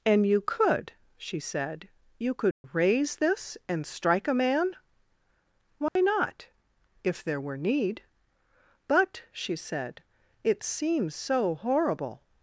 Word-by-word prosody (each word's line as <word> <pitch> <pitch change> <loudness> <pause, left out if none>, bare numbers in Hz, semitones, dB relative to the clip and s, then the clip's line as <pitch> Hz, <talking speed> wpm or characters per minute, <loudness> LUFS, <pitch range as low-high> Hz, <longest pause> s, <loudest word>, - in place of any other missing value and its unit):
"And 210 -2 +6
you 205 0 +5
could," 445 - +2 0.2
she 175 - -6
said, 155 +4 -5 0.3
"you 250 +2 -1
could 185 - -2
raise 215 - +3
this 355 +8 0
and 165 -4 -2
strike 175 - +1
a 285 - +3
man?" 275 +9 +2 1.0
"Why 310 +5 +1
not? 405 +3 +1 0.6
If 180 -3 -1
there 150 -4 -2
were 140 0 -6
need." 205 - 0 0.9
"But," 380 +5 +4
she - - -4
said, - - -7 0.4
"it 440 - +2
seems 305 - 0
so 235 -11 +1
horrible. 260 - 0
225 Hz, 125 wpm, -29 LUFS, -, 1.0 s, And